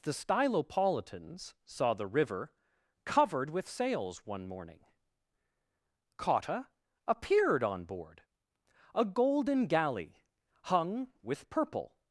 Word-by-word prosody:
The 150 Hz, -, -2 dB
Stylopolitans 190 Hz, -, 0 dB
saw -, -, +1 dB
the -, -, -6 dB
river -, -, -1 dB, 0.5 s
covered 275 Hz, -, +3 dB
with 185 Hz, +4 st, -4 dB
sails 240 Hz, -, -3 dB
one 100 Hz, -3 st, -8 dB
morning. 95 Hz, -3 st, -13 dB, 1.3 s
Cotta 255 Hz, +3 st, 0 dB, 0.4 s
appeared 400 Hz, -1 st, +4 dB
on 95 Hz, -3 st, -1 dB
board 85 Hz, -3 st, -12 dB, 0.7 s
a 230 Hz, -, +3 dB
golden 265 Hz, +4 st, +3 dB
galley 155 Hz, -, 0 dB, 0.4 s
hung 185 Hz, +9 st, +1 dB
with -, -, -6 dB
purple 315 Hz, -1 st, -3 dB
185 Hz, 100 wpm, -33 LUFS, -, 1.3 s, appeared